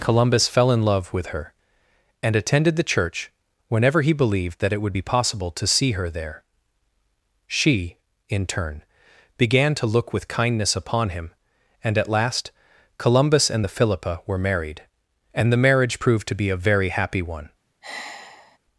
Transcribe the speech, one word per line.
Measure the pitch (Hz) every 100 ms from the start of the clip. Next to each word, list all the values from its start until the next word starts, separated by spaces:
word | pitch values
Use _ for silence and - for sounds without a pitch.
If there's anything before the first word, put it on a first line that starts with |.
Columbus | - 117 123 117 -
fell | - 127
in | 117
love | 107 98 92
with | 95 87
her | 78 73 _ _ _ _ _ _ _
and | 113
attended | 107 - 143 160
the | 160 160
church | - 85 - - _ _ _ _
whenever | 113 123 170
he | 143
believed | 147 123 101 90 -
that | 98
it | 104
would | 104
be | 95
possible | - 123 117 104 90
to | - 104
see | - 135
her | 98 87
there. | 82 78 - _ _ _ _ _ _ _ _ _ _ _
She, | - 160 110 87 - _ _ _
in | 101 92
turn, | - 80 76 _ _ _ _ _ -
began | 120 127 147
to | 147 117
look | 117 -
with | 101 -
kindness | - 117 113 101 -
upon | - 117 110
him | 87 85 _ _ _ _ _
and | 117 107
at | -
last | 107 120 - - _ _ _ _ -
Columbus | 123 123 147 147 -
and | 110
the | 101
Philippa | - 113 92 92 82 -
were | 95
married | 95 92 78 76 - _ _ _ _
and | - 117
the | 120
marriage | 131 135 127 -
proved | 127 110 -
to |
be | 101 98
a | 92
very | 95 101 95
happy | - 95 98
one. | 85 80 80 _ _ _ - - - - - - _ _ _